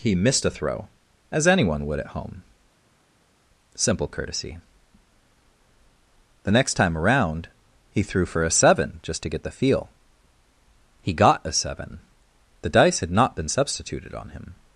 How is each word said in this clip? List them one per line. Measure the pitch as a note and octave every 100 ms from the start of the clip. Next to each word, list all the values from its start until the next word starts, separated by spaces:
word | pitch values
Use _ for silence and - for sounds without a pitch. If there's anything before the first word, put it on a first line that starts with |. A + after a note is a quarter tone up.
He | A#2
missed | F2+ A2 -
a | F2+
throw, | - D2 A#1 - _ _ _ _
as | D3+ D#3+
anyone | F#3+ G2+ D2
would | D2 C#2+
at | - -
home: | - G2 - _ _ _ _ _ _ _ _ _ _ _ _
simple | - - F#2+ D2
courtesy. | - - - - E2 _ _ _ _ _ _ _ _ _ _ _ _ _ _ _ _ _ _
The | -
next | A2+ C3+
time | - F#2
around, | E2 F2+ C3+ F2+ D#2+ - _ _ _ _
he | -
threw | G2 G2 F2
for | -
a | E2
seven | - C#3+ F#3+ C#2+ -
just | - D#2+
to | E2
get | D#2
the | -
feel. | - C3 G2+ - _ _ _ _ _ _ _ _ _ _ _
He | -
got | D#2+ G#2+ - D#2+
a |
seven. | - - - - - _ _ _ _ _ _
The | F2
dice | A2 E3 -
had | E2
not | F#2 B2+
been | - D2+
substituted | - - - - C#2 -
on | A1 -
him. | - - - _